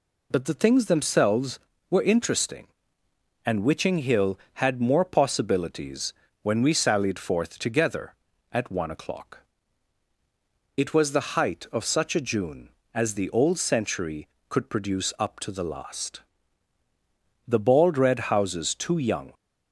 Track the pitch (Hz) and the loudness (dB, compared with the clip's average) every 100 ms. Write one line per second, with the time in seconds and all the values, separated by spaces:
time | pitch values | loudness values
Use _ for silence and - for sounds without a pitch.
0 | _ _ _ 135 131 156 220 254 214 165 | _ _ _ -4 -2 2 4 4 4 0
1 | - - 113 110 135 - _ _ _ 180 | 2 4 4 2 -2 -10 _ _ _ 0
2 | 185 233 - 127 - 135 - _ _ _ | 4 2 2 -2 -4 -8 -16 _ _ _
3 | _ _ _ _ - 110 110 160 190 180 | _ _ _ _ -2 0 0 2 0 0
4 | 131 110 98 95 - - 135 127 120 147 | 2 2 2 -2 -12 -2 -2 0 2 2
5 | 185 - 139 - 104 95 82 - 69 67 | 2 2 2 0 0 0 -2 -8 -12 -8
6 | - _ _ _ 104 110 135 156 - 104 | -10 _ _ _ -2 2 2 2 2 2
7 | 98 90 - 87 82 - 120 113 160 80 | 0 -2 -2 -2 -2 -6 -2 0 0 -4
8 | - _ _ _ _ 123 123 92 80 80 | -10 _ _ _ _ -6 -4 -4 -4 -8
9 | - - - - _ _ _ _ _ _ | -10 -12 -14 -20 _ _ _ _ _ _
10 | _ _ _ _ _ _ _ - 135 156 | _ _ _ _ _ _ _ -4 0 2
11 | 147 143 - - 131 82 - 120 - 160 | 2 0 0 -2 -2 -4 -6 -6 -2 -2
12 | 156 175 127 107 85 67 60 _ _ 117 | 0 -4 -2 -2 -4 -10 -20 _ _ -2
13 | 113 104 95 113 151 180 - 123 104 - | -2 -2 0 2 2 2 0 0 0 -4
14 | 82 76 - _ _ 131 - 110 101 95 | -6 -8 -12 _ _ -2 -2 -4 -2 -2
15 | - - 107 - - 95 85 69 - - | -4 -4 -4 -4 -10 -6 -6 -8 -12 -10
16 | - - _ _ _ _ _ _ _ _ | -10 -12 _ _ _ _ _ _ _ _
17 | _ _ _ _ - 117 104 135 180 139 | _ _ _ _ -2 0 4 6 6 4
18 | 131 120 - 107 98 85 78 - - 170 | 2 2 0 0 0 -2 -6 -6 -4 -2
19 | 120 82 67 _ _ _ _ | 0 -2 -6 _ _ _ _